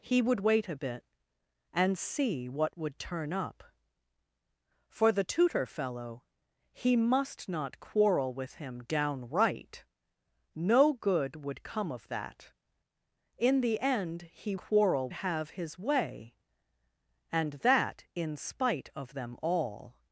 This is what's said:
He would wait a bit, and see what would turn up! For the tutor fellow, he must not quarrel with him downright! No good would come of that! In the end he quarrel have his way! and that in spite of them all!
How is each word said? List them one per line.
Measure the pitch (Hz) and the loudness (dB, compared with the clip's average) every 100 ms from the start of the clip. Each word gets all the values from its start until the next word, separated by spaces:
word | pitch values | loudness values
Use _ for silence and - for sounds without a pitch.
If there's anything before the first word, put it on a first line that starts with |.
He | - 247 | 2 2
would | 233 220 | 4 2
wait | 202 220 214 | 4 2 0
a | |
bit, | 143 135 120 _ _ _ _ _ _ _ | -6 -6 -6 _ _ _ _ _ _ _
and | 175 185 190 | 0 2 0
see | - - 269 139 123 | -4 -2 0 0 -4
what | 135 156 - | 0 -2 0
would | 156 - | -6 -6
turn | - 175 151 | -8 -6 -4
up! | 185 143 - - _ _ _ _ _ _ _ _ _ _ _ _ | -4 -6 -8 -20 _ _ _ _ _ _ _ _ _ _ _ _
For | - 220 | 2 4
the | 196 | 4
tutor | 185 - 349 185 | -2 2 2 2
fellow, | 127 - 131 120 120 117 _ _ _ _ _ | -4 -4 -6 -6 -8 -12 _ _ _ _ _
he | - 247 | -4 2
must | 240 233 254 269 - - | 2 4 2 0 -8 -6
not | 170 135 - | -4 -4 -8
quarrel | - 208 208 170 131 | -4 2 4 4 0
with | 123 131 | -4 -8
him | - 139 123 | -8 -10 -10
downright! | 123 151 147 135 120 160 214 120 - - _ _ _ _ _ _ _ | -4 0 0 -2 -4 2 2 0 -12 -20 _ _ _ _ _ _ _
No | 156 180 240 302 | -4 2 6 6
good | 262 202 175 135 156 | 4 0 2 0 -4
would | 143 139 | -8 -8
come | - 214 185 | -6 -4 -4
of | 123 _ | -6 _
that! | 113 107 - - _ _ _ _ _ _ _ _ - | -6 -6 -12 -20 _ _ _ _ _ _ _ _ 0
In | 247 269 | 2 4
the | 240 220 | 2 2
end | 269 240 170 170 | 0 0 -2 -6
he | 170 - 214 190 | -10 -8 -6 -6
quarrel | - 208 202 143 131 | 2 4 6 2 0
have | 170 190 160 156 | -4 -2 -2 -4
his | - 165 - | -6 -8 -6
way! | 214 294 143 117 113 _ _ _ _ _ _ _ _ _ _ | 0 0 0 -8 -16 _ _ _ _ _ _ _ _ _ _
and | 165 156 | -2 -2
that | 139 240 262 123 - _ - | 0 2 2 0 -6 _ -6
in | 160 151 | -4 -6
spite | - - 254 151 - - | -10 -2 -2 -2 -6 -12
of | 135 | -10
them | 139 120 120 | -8 -8 -6
all! | 165 175 123 101 110 _ _ | -2 -2 -2 -8 -16 _ _